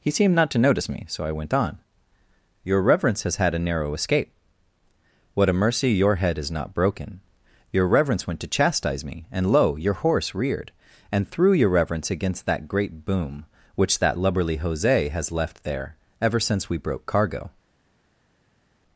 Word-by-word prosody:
He 150 - 0
seemed 195 +4 +4
not 165 -2 +4
to - - -1
notice 130 +3 +3
me, - - -8
so - - -6
I 75 - -3
went 75 -1 -6
on, - - 0 0.9
"Your 95 +1 +2
Reverence 120 - +3
has - - -1
had 90 -4 +1
a 85 - -1
narrow 80 -4 -2
escape. - - 0 1.0
What 100 -1 +4
a - - +3
mercy 115 +7 +2
your 100 0 +4
head 85 -4 -1
is 75 - -4
not 80 +4 -7
broken! 95 +1 -2 0.5
Your 95 -1 +2
Reverence 125 -1 +3
went 85 -3 -6
to - - -8
chastise 70 +1 +1
me, 80 0 -12
and 95 0 -1
lo! 70 - +5
your 95 +7 -1
horse 165 +10 0
reared - - -3 0.4
and 100 -2 -1
threw 190 +3 +4
your 165 - +4
Reverence 85 -3 +1
against 95 -3 -4
that 75 - -2
great 85 -4 -3
boom 80 -6 -4 0.3
which - - +3
that - - +2
lubberly 90 -3 0
Jose 80 -2 +1
has 80 -1 -3
left 80 -1 -5
there 70 +1 -6 0.2
ever 115 +1 +1
since 105 -3 0
we 85 - -3
broke 75 - -7
cargo." - - -1
90 Hz, 175 wpm, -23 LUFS, 80-105 Hz, 1.0 s, lo